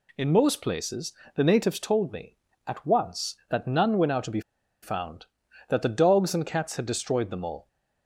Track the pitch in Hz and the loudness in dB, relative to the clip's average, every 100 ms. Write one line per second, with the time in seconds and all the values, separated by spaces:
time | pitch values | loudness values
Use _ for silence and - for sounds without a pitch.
0 | _ - 139 185 285 - - 82 - 110 | _ -4 4 4 4 2 -4 -4 -6 -8
1 | 170 _ - - 143 214 190 - - 214 | -10 _ -8 2 4 4 2 -4 0 0
2 | 180 85 - _ _ _ - 127 143 233 | 0 -8 -14 _ _ _ -10 -8 0 0
3 | 92 90 - - _ 117 - 139 220 214 | 0 -8 -10 -12 _ -4 -2 0 2 2
4 | 156 131 117 110 - _ _ _ - 95 | 2 0 -2 -6 -6 _ _ _ -8 -6
5 | 85 90 - _ _ - - 123 123 110 | -6 -12 -20 _ _ -20 -4 -2 0 4
6 | 170 196 180 170 156 165 156 - 117 117 | 6 6 2 -2 -2 -4 -4 -6 -4 -6
7 | - 127 107 95 87 76 _ _ _ _ | -2 -2 -2 -4 -8 -10 _ _ _ _